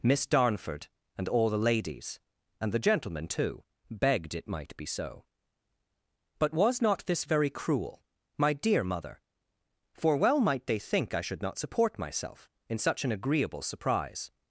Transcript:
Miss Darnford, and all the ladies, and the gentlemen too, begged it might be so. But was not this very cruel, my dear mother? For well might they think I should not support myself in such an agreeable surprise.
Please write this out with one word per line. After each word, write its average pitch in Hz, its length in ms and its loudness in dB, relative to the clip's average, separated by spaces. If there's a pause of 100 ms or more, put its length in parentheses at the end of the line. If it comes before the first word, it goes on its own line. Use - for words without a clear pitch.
Miss 131 220 4
Darnford, 110 600 2 (300)
and 92 120 -2
all 113 200 2
the 107 80 0
ladies, 107 600 0 (400)
and 110 120 -2
the 113 80 0
gentlemen 90 480 0
too, - 360 -2 (260)
begged 107 440 0
it - 140 -6
might 80 300 -6
be 76 80 -8
so. - 400 -8 (1120)
But 151 140 0
was 214 280 2
not 214 240 0
this 175 200 -2
very 151 240 2
cruel, - 520 -2 (360)
my 151 160 4
dear 156 300 2
mother? 87 380 -4 (720)
For 156 240 2
well 240 220 4
might 147 260 2
they 107 140 0
think - 340 -2
I 87 80 0
should 85 200 -6
not - 180 -4
support - 400 -2
myself - 500 -8 (180)
in 113 100 -2
such - 280 -2
an 127 60 0
agreeable 107 500 -2
surprise. 78 720 -4 (180)